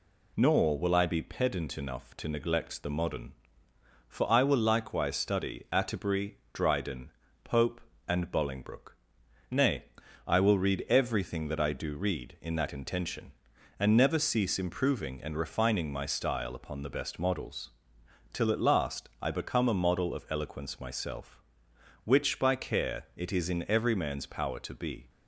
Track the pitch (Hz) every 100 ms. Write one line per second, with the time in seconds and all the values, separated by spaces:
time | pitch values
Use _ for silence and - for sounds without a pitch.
0 | _ _ _ - 131 147 80 73 87 87
1 | 87 85 - - 127 98 78 - 69 64
2 | - - 80 76 85 82 - - 76 73
3 | 82 65 58 - _ _ _ _ _ _
4 | _ - 120 117 139 135 110 113 - 87
5 | 71 - - 98 73 58 - 90 98 107
6 | 101 98 101 - _ - 85 73 69 64
7 | 64 _ _ _ - 117 117 117 - _
8 | - 90 85 80 73 67 - 55 - _
9 | _ _ _ - _ 131 127 67 - -
10 | - - - 90 98 98 98 95 - 127
11 | 120 110 92 82 78 76 76 71 78 73
12 | 101 78 58 - 82 80 73 69 69 92
13 | 85 - - - _ _ - - 104 110
14 | 135 156 - 113 95 - 92 - 135 123
15 | 71 65 78 78 80 - 113 104 78 69
16 | 71 - 80 64 60 62 - 69 71 69
17 | 65 - 90 82 62 - - _ _ -
18 | - - - - 110 82 120 123 65 -
19 | - _ 78 80 - 123 123 101 90 90
20 | 87 73 - 76 76 - 71 - 65 -
21 | 71 58 - - _ _ _ _ - -
22 | - 139 - - 131 131 - 101 67 57
23 | - - 87 95 85 87 82 110 120 107
24 | 73 71 - - 71 62 - 69 82 58
25 | 62 _